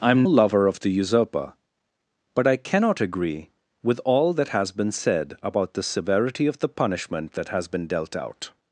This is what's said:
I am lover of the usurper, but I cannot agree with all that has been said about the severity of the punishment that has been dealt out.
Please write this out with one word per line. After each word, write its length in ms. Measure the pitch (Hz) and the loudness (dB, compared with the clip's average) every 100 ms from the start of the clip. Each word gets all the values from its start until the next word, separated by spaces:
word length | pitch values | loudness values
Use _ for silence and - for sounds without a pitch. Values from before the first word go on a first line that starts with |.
I 80 | 120 | 4
am 140 | 127 | 4
lover 440 | 127 139 107 101 98 | 6 6 6 6 4
of 140 | - | 2
the 100 | 101 | 0
usurper, 640 | 95 92 117 110 71 69 _ _ _ _ _ _ _ _ | 0 2 2 2 -4 -6 _ _ _ _ _ _ _ _
but 120 | - 127 | 0 0
I 120 | 131 | 0
cannot 420 | - 196 220 190 | 0 0 0 0
agree 480 | 101 92 85 78 80 _ _ _ | -4 -2 -4 -6 -12 _ _ _
with 180 | 117 120 | -2 -2
all 300 | - 131 165 | 2 2 2
that 140 | 165 139 | 0 -2
has 220 | 104 95 | -2 -2
been 220 | 95 107 | -2 -4
said 440 | - - 87 73 - | -2 0 0 -2 -8
about 300 | 98 101 92 | -4 -2 -2
the 100 | - | -4
severity 640 | - - 87 98 123 131 147 | -4 -4 0 0 0 -2 -2
of 120 | 147 | -2
the 100 | 143 | -6
punishment 640 | - 120 90 - 82 78 | -2 -2 -2 -6 -8 -6
that 160 | - 82 | -8 -6
has 200 | 95 87 | -6 -4
been 180 | 90 82 | -8 -4
dealt 280 | 85 80 | -4 -4
out. 360 | 87 60 - - _ _ | -8 -10 -12 -18 _ _